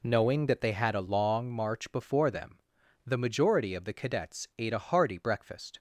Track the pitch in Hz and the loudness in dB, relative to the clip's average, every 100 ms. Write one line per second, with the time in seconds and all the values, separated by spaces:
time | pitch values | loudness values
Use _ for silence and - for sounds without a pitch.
0 | 120 117 113 147 143 123 113 101 113 101 | 2 4 4 2 2 2 0 0 0 -2
1 | 92 101 104 110 123 117 107 113 - 127 | 0 0 2 0 -2 -4 -4 -4 -6 -8
2 | - 139 151 95 - - _ _ _ _ | 0 2 2 -2 -10 -18 _ _ _ _
3 | - 127 123 117 175 196 104 90 90 - | -4 -2 0 2 4 4 0 -6 -8 -6
4 | 127 120 80 - - - 113 113 - 175 | -4 -4 -6 -12 -12 -6 -2 -2 2 2
5 | 143 90 113 104 - - - - | 2 0 -2 -2 -4 -16 -14 -16